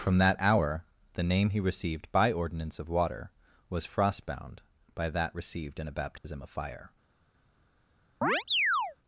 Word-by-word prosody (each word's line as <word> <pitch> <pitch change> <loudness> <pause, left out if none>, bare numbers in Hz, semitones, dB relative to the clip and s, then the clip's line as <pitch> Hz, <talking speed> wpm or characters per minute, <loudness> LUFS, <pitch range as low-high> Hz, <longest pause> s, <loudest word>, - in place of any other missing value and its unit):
From 95 -1 +3
that 95 +1 +6
hour 90 -6 +3 0.3
the 85 0 -2
name 100 +3 +3
he 105 - 0
received 90 -4 0
by - - +5
ordinance 85 -2 -5
of 75 +1 -9
water 85 -1 -1 0.4
was - - -4
frostbound 100 -1 -2 0.4
by 85 -1 -2
that 80 0 -2
received 75 -4 -4
in 80 0 -7
a 70 - -12
baptism 70 -3 -8
of 65 - -15
fire. - - -10
85 Hz, 140 wpm, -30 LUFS, 80-95 Hz, 0.4 s, that